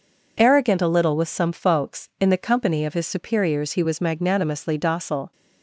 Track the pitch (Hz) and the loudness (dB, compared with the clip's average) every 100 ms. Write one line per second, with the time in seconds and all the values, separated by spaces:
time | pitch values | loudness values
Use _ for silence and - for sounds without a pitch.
0 | _ _ _ - 233 285 247 185 175 170 | _ _ _ 2 4 4 2 0 2 2
1 | 165 151 165 - 170 - 185 160 139 - | 2 0 -2 -2 -4 0 0 0 -2 -10
2 | - _ 190 185 - 247 196 156 151 175 | -18 _ 0 0 0 0 0 -2 -2 -4
3 | 160 151 - 220 180 147 151 - 160 156 | -6 -8 -4 -2 0 0 -2 -2 -2 0
4 | 170 160 175 196 156 147 - 156 165 165 | -2 0 0 0 0 -2 -4 -2 0 -2
5 | - 143 139 _ _ _ | -4 -6 -6 _ _ _